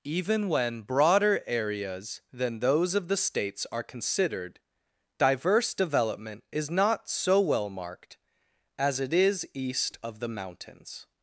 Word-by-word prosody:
Even 195 +7 -1
when 120 -7 0
broader 170 - +4
areas 105 -3 -4
than 125 -3 -4
those 155 +9 +2
of 195 -3 -1
the 195 - +1
States 100 - -1
are 115 0 -4
considered, 120 - -2 0.6
diverse 180 - +3
development 110 - -1
is 150 0 -3
not 200 +5 +1
so 190 +1 +3
well 105 - 0
marked 90 -2 -11 0.6
as 135 -1 0
it 135 +3 -3
is 190 +1 +3
east 130 -1 -2
of 115 -1 -10
the 120 - -3
mountains. 95 -5 -11
135 Hz, 135 wpm, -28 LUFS, 110-185 Hz, 0.6 s, broader